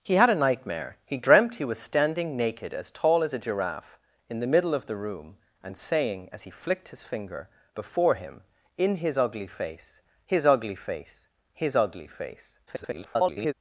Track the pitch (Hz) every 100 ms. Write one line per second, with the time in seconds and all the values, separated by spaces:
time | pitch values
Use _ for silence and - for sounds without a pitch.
0 | - 185 240 185 135 123 101 82 65 -
1 | _ 135 131 165 233 - 135 113 - 147
2 | 151 160 170 131 117 113 92 73 90 -
3 | 156 165 156 127 113 101 92 76 - -
4 | _ _ _ 113 120 160 175 143 - 104
5 | 104 90 78 98 _ _ 95 95 - 160
6 | 127 95 92 - 98 - - 185 - -
7 | - 113 98 82 - _ _ - - -
8 | 175 131 76 67 _ _ _ - 190 190
9 | 165 135 120 110 98 - 85 82 - -
10 | _ _ _ 180 147 131 110 95 - 82
11 | 69 - - _ _ - 156 127 101 82
12 | 71 - 73 - - - _ - - -
13 | - - 180 78 120 139